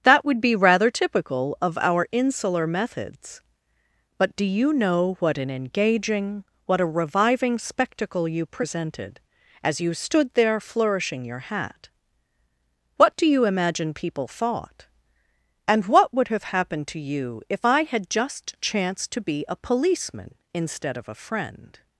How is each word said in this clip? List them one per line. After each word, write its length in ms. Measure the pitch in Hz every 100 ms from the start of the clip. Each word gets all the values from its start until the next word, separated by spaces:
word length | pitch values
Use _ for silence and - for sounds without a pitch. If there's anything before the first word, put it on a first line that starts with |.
"That 220 | 247 285
would 160 | 285 240
be 140 | 240
rather 340 | 220 185 180 226
typical 680 | - 359 202 - 127 135 -
of 160 | 175 165
our 300 | 170 175 170
insular 560 | 240 262 - 202 180 160
methods. 760 | 175 226 - 104 - - - _ _ _ _ _ _ _ _
But 200 | 190 -
do 80 |
you 280 | 202 196 277
know 440 | 294 202 175 180 185
what 180 | 165 139
an 140 | 135
engaging, 960 | 131 127 - 214 226 202 208 196 208 - _ -
what 120 | 185
a 80 | 175
reviving 720 | 160 160 196 220 247 247 240
spectacle 720 | - - 254 - 208 180 165
you 160 | 165
presented, 760 | 165 - 247 170 160 - 98 - _ _ _ _
as 200 | - 147
you 120 | 170
stood 420 | 165 - 311 262
there 260 | - 220 220
flourishing 640 | - 226 220 196 - 135
your 140 | 120 123
hat? 500 | - 208 107 - - _ _ _ _ _ _ _ _ _ _
What 220 | - 320 -
do 80 |
you 200 | 320 277
imagine 480 | 220 190 175 170 156
people 340 | 151 175 143 127
thought? 600 | - 233 226 - _ - _ _ _ _ _ _ _ -
And 180 | 220
what 280 | 185 320 403
would 160 | 247 247
have 160 | 214
happened 420 | - 185 180 156 147
to 100 | 165
you 420 | 143 143 127 113 -
if 180 | 196 233
I 180 | 277
had 260 | 311 233 185
just 440 | 220 262 - - -
chanced 500 | - 208 185 190 -
to 100 | -
be 240 | 196 147 -
a 80 | 170
policeman 800 | - 247 339 349 - 107 98 _ _
instead 420 | 175 165 - 151 123
of 140 | 107
a 60 |
friend?" 680 | 107 - 220 143 98 120 - _